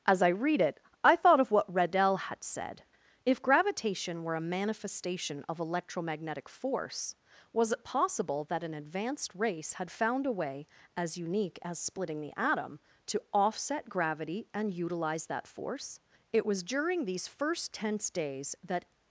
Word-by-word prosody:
As 195 -1 +6
I 180 - +8
read 280 +12 +3
it, - - +3 0.2
I 300 - +11
thought 335 -3 +9
of 260 -4 +4
what 205 -2 +5
Redell 190 +2 +4
had - - -7
said. - - -7 0.4
If 255 -1 +3
gravitation 225 - +3
were 165 0 -2
a 160 - -3
manifestation 180 -4 -3
of 165 0 -5
electromagnetic 160 -3 -4
force, 260 +1 -4 0.4
was 230 0 +3
it - - -1
possible 220 - 0
that 165 +1 -3
an 165 -1 -5
advanced 190 - -4
race 185 -7 -1
had 180 -2 -7
found 240 +7 +1
a 265 - +2
way, 145 - -4 0.3
as 170 -1 -3
unique 175 +1 -2
as 175 -1 -7
splitting 160 -2 -4
the 145 - -10
atom, 275 +9 0 0.3
to 420 - -1
offset 215 +8 +2
gravity 160 +2 -2
and 205 0 -2
utilize 170 -2 -2
that - - -5
force? - - -8 0.3
It 220 -2 +4
was 200 -3 0
during 300 - 0
these 185 -3 -3
first 315 +4 -2
tense 215 0 -2
days 140 -5 -4
that 180 -1 -3
185 Hz, 160 wpm, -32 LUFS, 165-225 Hz, 0.4 s, I